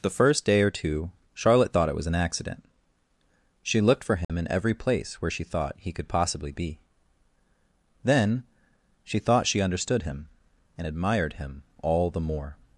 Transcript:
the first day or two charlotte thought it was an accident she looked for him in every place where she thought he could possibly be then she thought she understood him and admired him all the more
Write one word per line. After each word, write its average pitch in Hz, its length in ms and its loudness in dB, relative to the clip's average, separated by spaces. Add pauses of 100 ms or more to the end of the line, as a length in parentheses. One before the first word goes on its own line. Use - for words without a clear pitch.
the 98 80 -2
first 135 360 2
day 104 180 6
or 101 80 2
two 80 400 -4 (220)
charlotte 120 380 4
thought 82 180 2
it 73 60 -4
was 78 120 -6
an 82 80 -2
accident - 500 -4 (960)
she - 160 0
looked 110 240 4
for 113 120 0
him 82 240 -4
in 85 120 -4
every 107 220 0
place - 480 -4
where 85 80 -2
she - 140 -6
thought 78 340 -4
he 87 160 -10
could - 140 -8
possibly 80 440 -2
be 80 280 -8 (1200)
then 123 400 4 (600)
she - 160 -2
thought 120 260 4
she - 160 0
understood 95 400 -2
him 73 280 -10 (460)
and 82 120 -8
admired 85 500 -2
him 69 280 -12 (200)
all 85 280 0
the 85 100 -4
more 76 380 -6 (180)